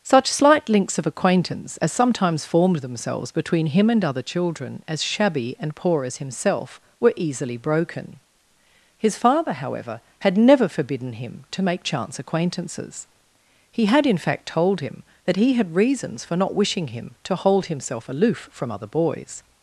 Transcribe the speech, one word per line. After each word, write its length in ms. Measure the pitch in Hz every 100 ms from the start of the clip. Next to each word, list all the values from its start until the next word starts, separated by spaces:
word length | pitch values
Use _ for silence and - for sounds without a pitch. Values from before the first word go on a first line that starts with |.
Such 280 | - 262 -
slight 360 | - 285 302 -
links 300 | 208 185 -
of 80 |
acquaintance 720 | 160 - 190 185 - - 139 -
as 100 | 156
sometimes 540 | - 247 226 185 156
formed 320 | - 170 185 165
themselves 560 | 127 120 - 120 123
between 340 | - - 170 160
him 240 | 156 214
and 140 | 233
other 180 | 165 131
children 580 | - 175 175 156 120 113 -
as 160 | 156
shabby 540 | - - 208 151 117 -
and 160 | 156
poor 300 | - 180 160
as 120 | 127 -
himself 600 | 139 117 202 156 - - _ _
were 120 | 233 -
easily 400 | 170 131 131 120
broken. 640 | 151 156 170 135 - - _ _ _ _ _ _ _ _
His 200 | 220 -
father, 360 | 240 294 320
however, 480 | 131 131 117 113 113 _ _
had 160 | 196 190
never 320 | 240 285 214
forbidden 460 | - 131 135 127
him 300 | 113 120 - -
to 120 | -
make 200 | 190 180
chance 360 | - 139 110 -
acquaintances. 880 | - 160 175 - 170 - - - - _ _ _ _ _ _
He 160 | - 208
had, 200 | 285 285
in 100 | 175
fact, 300 | - - -
told 340 | 160 180 196
him 220 | 139 - _ _
that 120 | - 180
he 180 | 247
had 200 | 247 185
reasons 500 | 165 233 269 - 113
for 120 | - 170
not 180 | 190
wishing 340 | - 202 - 147
him 280 | 117 - -
to 100 | -
hold 320 | 180 196 196 170
himself 420 | 147 - 120 -
aloof 400 | 135 226 165 -
from 180 | - 123
other 180 | 101 104
boys. 540 | 156 165 - - - _ _